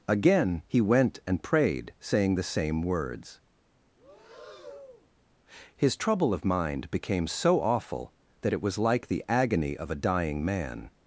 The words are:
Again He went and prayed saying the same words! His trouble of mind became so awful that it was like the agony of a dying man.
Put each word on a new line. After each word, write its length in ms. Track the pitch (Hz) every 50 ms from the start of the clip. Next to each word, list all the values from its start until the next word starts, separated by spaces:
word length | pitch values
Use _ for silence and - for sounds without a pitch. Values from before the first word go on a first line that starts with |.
| _
Again 560 | - 107 104 101 165 196 180 131 92 87 82 -
He 140 | _ - 123
went 380 | 107 98 117 131 131 117 - - _
and 160 | - 95 90 -
prayed 500 | - - 156 143 98 71 64 58 60 - _
saying 360 | - - - 107 98 95 95
the 80 | 90 90
same 380 | - - - 80 76 78 80
words! 580 | 85 90 90 82 73 64 60 55 - - - _ _ _ _ _ _ _ _ _ _ _ _ _ 494 - - 427 440 453 466 - 605 605 605 587 - 494 571 571 554 523 480 427 _ _ _ _ _ _ _ _ _ _ - - - - _
His 200 | _ 143 135 -
trouble 380 | - - 220 220 185 170 120 98
of 100 | 80 -
mind 460 | 98 90 92 85 78 73 67 65 -
became 380 | - 85 - - 101 90 82
so 340 | 78 - - - 170 180 -
awful 520 | 80 107 123 113 - - - 62 60 - _ _ _ _ _ _
that 120 | - 107
it 100 | 104 80
was 160 | 80 101 90 107
like 300 | 107 113 123 123 - -
the 160 | 95 - - -
agony 480 | 113 123 131 117 104 85 76 71 71
of 140 | - 80 -
a 120 | 80 71
dying 400 | - 101 90 90 87 78 73 73
man. 480 | 76 90 101 92 78 65 60 57 55 57 _ _ _